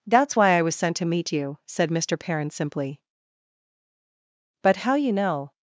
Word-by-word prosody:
'That's 250 +4 +4
why 205 -4 +6
I 170 -1 +5
was 165 -1 0
sent 170 -2 -1
to 180 - -2
meet 170 0 -2
you,' 145 -1 -4
said 170 -3 -1
Mister 165 0 -1
Perrin 155 -3 -4
simply. 145 -3 -6 1.6
'But 190 -1 +5
how 245 +7 +1
you 275 -4 +1
know?' 180 -9 -2
170 Hz, 170 wpm, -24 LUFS, 150-195 Hz, 1.6 s, why